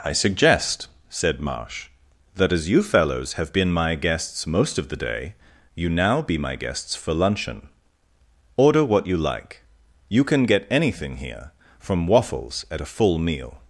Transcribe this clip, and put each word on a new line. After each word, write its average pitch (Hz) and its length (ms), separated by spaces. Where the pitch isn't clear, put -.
"I 73 100
suggest," - 720
said 76 320
Marsh, 64 480
"that 92 160
as 85 180
you 139 120
fellows 71 520
have 80 200
been 92 180
my 82 240
guests 80 520
most 92 320
of 71 100
the - 60
day, 62 380
you 85 140
now 95 320
be 90 160
my 65 180
guests 62 400
for - 180
luncheon. 90 560
Order 151 260
what 107 220
you 90 120
like. 69 440
You 120 140
can 139 220
get 101 260
anything 101 460
here 62 340
from 87 280
waffles 82 640
at 82 100
a 82 60
full 92 320
meal." 67 400